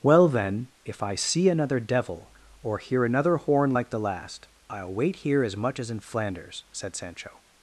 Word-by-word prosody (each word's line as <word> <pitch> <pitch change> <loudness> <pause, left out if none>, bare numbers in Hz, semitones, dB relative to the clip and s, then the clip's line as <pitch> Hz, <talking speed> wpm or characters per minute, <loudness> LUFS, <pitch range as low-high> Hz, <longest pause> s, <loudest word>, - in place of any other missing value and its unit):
"Well 160 +6 +9
then, 115 - -1
if - - -9
I 100 -2 -3
see 170 - +3
another 150 -6 +1
devil 125 +1 -3 0.3
or 105 -2 -3
hear 125 -2 +1
another 140 +8 +3
horn 140 -2 +3
like 125 -1 0
the 115 - -4
last, 100 -2 -6 0.2
I'll 95 -2 -9
wait 165 - 0
here 140 -3 +1
as 105 -4 -3
much 130 +6 -3
as 120 -2 -6
in 110 - -6
Flanders," 100 -5 -7
said - - -9
Sancho. - - -11
125 Hz, 190 wpm, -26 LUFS, 105-140 Hz, 0.3 s, Well